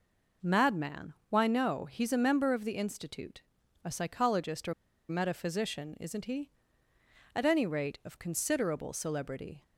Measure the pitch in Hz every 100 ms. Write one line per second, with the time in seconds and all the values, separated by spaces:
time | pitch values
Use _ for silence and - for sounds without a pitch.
0 | _ _ _ _ 180 190 277 185 143 147
1 | 160 - _ 214 226 240 254 147 - -
2 | 233 247 247 277 269 247 214 196 208 -
3 | 151 - - - _ _ _ _ 175 -
4 | 175 - 247 202 160 160 - 165 _ _
5 | - 170 185 175 175 180 214 - 151 -
6 | 165 214 208 262 285 _ _ _ _ _
7 | _ - - - 277 320 202 151 143 -
8 | 147 - 175 165 - 302 190 151 135 -
9 | 160 151 135 131 - 147 _